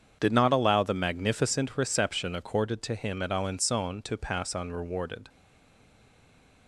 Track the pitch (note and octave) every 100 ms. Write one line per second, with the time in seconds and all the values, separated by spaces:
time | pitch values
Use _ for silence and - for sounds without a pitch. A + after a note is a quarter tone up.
0 | _ _ G#2+ A#2 B2 C3+ A2+ G#2 G2+ F#2+
1 | F2+ E2+ G2+ - B2+ - C3+ - C3 -
2 | G#2 - F#2 F2 - G#2+ G#2+ A2+ - A2
3 | G#2+ F#2 F2+ F#2+ F#2+ F#2+ - A#2 F2+ G2
4 | - - - F#2 F2+ F#2 F2 F2 F2 F2+
5 | E2+ - - _ _ _ _ _ - _
6 | - _ - _ _ _